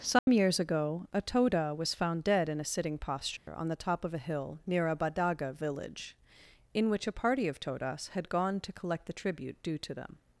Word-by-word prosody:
Some 250 +1 +6
years 190 -7 +6
ago, 160 0 0
a 200 - +2
Toda 190 -11 +3
was 165 0 +1
found 170 -2 -1
dead 190 -5 +4
in 150 0 -2
a 150 - -5
sitting 165 -1 -1
posture 140 -2 -5
on 165 - -4
the 165 - -1
top 175 0 -1
of 175 -2 -3
a 150 - -7
hill 150 -3 -4
near 180 -3 +2
a 160 - +2
Badaga 160 -3 0
village, 145 - -6 0.6
in 220 +1 +4
which 205 -1 +1
a 215 - 0
party 235 +1 +2
of 145 - -3
Todas 130 0 -4
had 185 -2 -4
gone 190 +2 +1
to 195 - -8
collect 170 -3 -4
the 170 - -7
tribute 150 -9 -5
due 165 -3 -3
to - - -7
them. - - -12
170 Hz, 215 wpm, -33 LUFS, 150-190 Hz, 0.6 s, Some